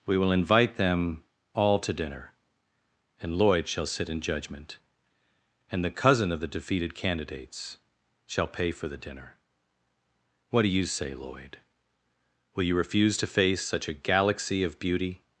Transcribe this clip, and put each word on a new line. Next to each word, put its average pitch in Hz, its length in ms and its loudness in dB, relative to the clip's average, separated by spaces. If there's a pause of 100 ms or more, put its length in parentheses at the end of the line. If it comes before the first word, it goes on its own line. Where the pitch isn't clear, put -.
We 95 120 2
will 95 140 4
invite 104 460 4
them 87 460 0 (300)
all 104 260 4
to 101 140 -4
dinner, 73 400 -8 (880)
and 85 160 -4
Lloyd 92 300 4
shall 82 180 -4
sit - 240 -6
in 80 120 -4
judgment, 76 560 -6 (960)
and 90 140 0
the 85 60 -2
cousin 117 400 4
of 82 80 -2
the 80 80 -4
defeated 85 480 -4
candidates 76 800 -6 (480)
shall 85 220 -2
pay 87 240 -2
for 82 160 -8
the 71 100 -8
dinner. 67 380 -14 (1120)
What 120 140 4
do 104 40 4
you 95 180 2
say, 69 280 -6
Lloyd? 65 440 -12 (1000)
Will 98 80 0
you 87 120 2
refuse 104 420 2
to 107 100 -2
face 95 340 2
such - 260 -4
a 82 60 -6
galaxy 98 720 0
of 82 160 -4
beauty 90 420 -2 (180)